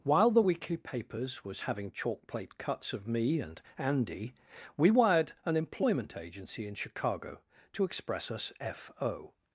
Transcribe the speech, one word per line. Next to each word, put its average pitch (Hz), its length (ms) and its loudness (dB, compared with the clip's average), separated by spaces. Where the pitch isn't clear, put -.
"While 170 280 6
the 220 100 8
weekly 175 380 2
papers 127 640 -6
was 95 200 -8
having 101 300 -4
chalk - 360 -4
plate - 320 -8
cuts - 340 -4
of 98 160 -8
me 117 320 2
and 82 220 -10
Andy 123 560 -2
we 165 140 6
wired 208 420 6
an 160 100 2
employment 160 640 0
agency 92 480 -10
in 104 80 -8
Chicago - 680 -4
to 202 120 0
express - 460 -4
us 110 300 -6
f - 400 -8
o. 101 360 -4